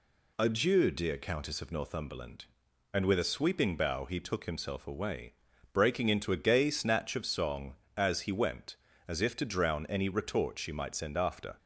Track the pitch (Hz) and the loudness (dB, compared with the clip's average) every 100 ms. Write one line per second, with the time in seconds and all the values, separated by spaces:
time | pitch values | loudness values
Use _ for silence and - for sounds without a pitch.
0 | _ _ _ - 113 113 156 190 120 71 | _ _ _ 0 2 2 4 6 4 2
1 | 85 71 - 80 73 - 82 80 71 82 | 0 -2 -4 -4 -4 -8 -4 -4 -2 -6
2 | 71 64 58 58 - _ _ _ _ 101 | -6 -10 -12 -16 -20 _ _ _ _ 0
3 | 92 95 85 - 156 190 120 78 76 65 | 4 4 2 0 0 2 0 2 0 0
4 | 67 90 - 113 - 82 - 67 - 71 | -4 -4 -4 -6 -4 -6 -6 -8 -8 -6
5 | 104 69 58 _ _ _ - 95 110 - | -6 -6 -10 _ _ _ -2 4 4 4
6 | 113 104 101 92 113 123 147 143 113 110 | 2 2 2 2 6 6 4 0 0 0
7 | - 123 - - 80 69 69 - _ - | 0 -6 -4 -2 -2 -2 -8 -12 _ 0
8 | 98 82 - 95 101 62 - - _ _ | 0 0 -2 0 -2 -2 -14 -20 _ _
9 | - 80 120 - - 92 82 76 80 98 | -8 0 0 0 -4 2 2 0 -2 -2
10 | 98 95 - 117 73 - - 73 69 - | 0 0 0 0 0 -4 -6 -6 -6 -6
11 | 78 80 90 - - - | -4 0 -2 -2 -14 -12